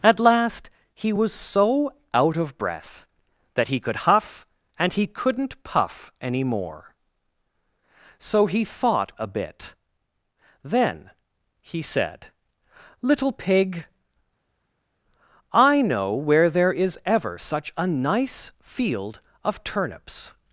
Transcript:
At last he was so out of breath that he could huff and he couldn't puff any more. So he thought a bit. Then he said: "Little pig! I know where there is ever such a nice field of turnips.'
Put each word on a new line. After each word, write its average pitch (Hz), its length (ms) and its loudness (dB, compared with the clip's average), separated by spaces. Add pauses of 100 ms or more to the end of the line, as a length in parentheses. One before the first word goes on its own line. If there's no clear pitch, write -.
At 208 160 6
last 233 500 2 (240)
he 214 200 -4
was 214 200 0
so 254 600 0 (200)
out 151 220 4
of 160 220 -4
breath 85 480 -8 (480)
that 120 140 0
he 131 120 -2
could - 280 -2
huff - 380 2 (320)
and 180 160 -2
he 208 120 0
couldn't 254 580 -4
puff - 460 -4 (120)
any 127 220 -2
more. 92 500 -6 (1200)
So 208 280 2
he 202 180 -2
thought 170 540 -2
a 110 100 -6
bit. 95 460 -8 (880)
Then 147 460 -2 (520)
he 165 200 -8
said: - 460 -4 (760)
"Little 269 300 0
pig! 190 540 0 (1700)
I 277 300 6
know 104 320 0
where 151 360 4
there 180 220 2
is 180 340 -2
ever 180 320 0
such - 400 -8
a 175 100 -2
nice 175 640 -2 (100)
field 110 600 -6 (220)
of - 200 -4
turnips.' - 680 -8 (200)